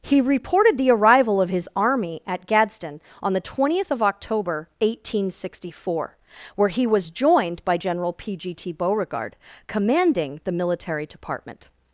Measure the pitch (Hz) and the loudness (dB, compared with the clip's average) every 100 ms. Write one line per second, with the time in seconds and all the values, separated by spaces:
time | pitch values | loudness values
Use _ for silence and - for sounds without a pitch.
0 | - 285 254 277 - 359 440 269 262 226 | 2 2 4 0 0 4 4 4 2 6
1 | 214 254 233 196 175 180 175 - 220 254 | 6 6 6 2 2 0 -2 0 0 0
2 | 175 160 - 185 - 214 220 - 160 147 | -2 -8 -8 -8 0 2 2 -2 -8 -12
3 | - - 196 185 - - 277 349 392 247 | -20 -6 -2 -2 -4 -2 0 0 -2 0
4 | 208 - - 220 180 156 165 _ 220 226 | 0 -2 -4 -4 -2 -6 -8 _ -2 -2
5 | - 208 196 - 185 - 180 - - 165 | -4 -2 -2 -2 -4 -10 -12 -10 -6 -4
6 | - _ _ - - - 202 175 240 214 | -6 _ _ -20 -16 -2 0 2 2 2
7 | 170 - 277 339 175 175 - 175 190 175 | 0 0 2 4 2 -4 -2 -2 -2 -4
8 | 175 175 - 185 180 170 180 156 180 214 | -4 -6 -10 -8 -8 -8 -10 -4 -2 -2
9 | 185 127 110 _ - - - 214 202 311 | -4 -6 -8 _ -20 -20 -8 -2 2 2
10 | 359 226 143 147 - 175 175 175 - 156 | 2 2 -2 -6 -4 -2 -2 -2 -4 -6
11 | 151 - - 135 - - - _ _ | -8 -12 -10 -8 -10 -20 -20 _ _